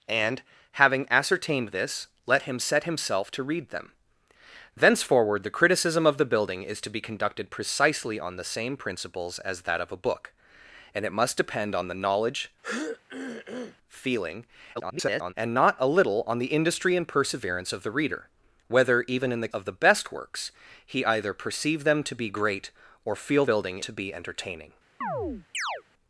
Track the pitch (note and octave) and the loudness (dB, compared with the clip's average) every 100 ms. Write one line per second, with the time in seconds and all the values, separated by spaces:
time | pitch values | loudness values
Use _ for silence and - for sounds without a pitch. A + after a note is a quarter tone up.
0 | - A2 A2 C3 _ - _ - C#3 C3+ | -2 0 0 -2 _ -20 _ 6 6 6
1 | C#3 B2 - F3+ - C#3 A2 F#2 B2+ - | 4 4 4 -2 0 -2 -2 -4 -4 -6
2 | - _ - C3+ - B2+ - D3 E3+ D#3+ | -12 _ 2 2 2 -4 0 0 0 -4
3 | - G2 G#2 - C3 E3+ B2+ E2 - _ | -2 -2 -2 -6 -4 -6 -6 -10 -12 _
4 | _ _ _ _ - - - - F3 A#3 | _ _ _ _ -20 -20 -20 4 6 6
5 | - C3 G#2+ G#2 G2+ - F3 F3+ F3 D#3+ | 4 4 6 2 -2 4 4 6 2 4
6 | D#3+ C#3+ C3+ A2 G2 F#2 G2 G#2 A#2+ A2 | 4 4 2 2 0 -4 -6 -8 -8 -8
7 | - G#2+ G#2 - G2+ - G#2+ - D3 D3 | -8 -4 -4 -4 -10 -8 -6 2 2 2
8 | B2 G#2 E2+ F2+ F2 - A#2 C#3 G#2+ F#2 | -6 -6 -6 -8 -8 -6 -6 -6 -8 -8
9 | F2 F#2 F2 - G2 F2+ F2 E2+ F2 F#2+ | -10 -8 -8 -8 -8 -6 -4 -4 -4 -4
10 | B2 - - _ _ - - - - G2+ | -4 -4 -8 _ _ -20 -20 -20 -10 -6
11 | G2+ G2+ A#2+ - - A#2+ G#2 F#2+ F2+ F2+ | -4 0 0 0 -2 -2 -2 -2 -4 -2
12 | G2 G2+ A2+ C#3 - _ - A3+ D#4 A4+ | 0 2 0 -4 -10 _ -10 -8 -8 -10
13 | _ C4 C4+ A3+ - A#3+ G#3+ - _ - | _ -12 -10 -12 -12 -12 -12 -16 _ -8
14 | C3 A#2+ E2+ F#2+ - - - - F2+ D3 | -4 -2 -4 -8 -16 -20 -14 -10 -8 -4
15 | B2 G#2+ F2 F#2 A2+ A#2+ F#3 - C3 E3+ | -2 -2 -4 -4 -2 4 4 4 2 4
16 | C#3 G#2 - A#2+ B2+ D3+ D#3+ - F3+ F3+ | 4 2 0 -2 0 2 2 0 0 0
17 | E3+ C#3+ C3 C#3+ G2 F2+ F#2 G#2 A2+ B2 | 0 0 0 -2 -4 -4 -4 -6 -4 -2
18 | D3 - - _ _ _ _ B2 B2 A#2+ | -2 -4 -10 _ _ _ _ 4 6 4
19 | B2 B2+ B2+ A#2+ A2+ A2 G2 G2 E3+ G#3 | 2 0 0 -2 -4 -4 -6 6 6 6
20 | - - - - - _ - - _ C3 | 2 -10 -10 -10 -10 _ -20 -20 _ -2
21 | A#2+ A2 G2+ F#2+ A2+ - D3 D#3 D3 D3+ | 2 0 -2 -6 -6 -4 -2 0 2 2
22 | C#3 A#2+ A2+ G2+ G#2 G2 - _ - _ | 0 -6 -6 -2 -2 -2 -8 _ -20 _
23 | A2+ G#2 - C#3+ C3+ G#2+ F#2 F#2 - G#2+ | -6 -6 0 2 4 2 0 -6 -8 -8
24 | G2 E2 F2 - G2+ E2 D2+ _ _ _ | -8 -8 -10 -10 -10 -12 -16 _ _ _
25 | A#5 D5+ F#4 A3+ E3 - - - _ _ | -6 -4 -6 -8 -12 -8 -6 -8 _ _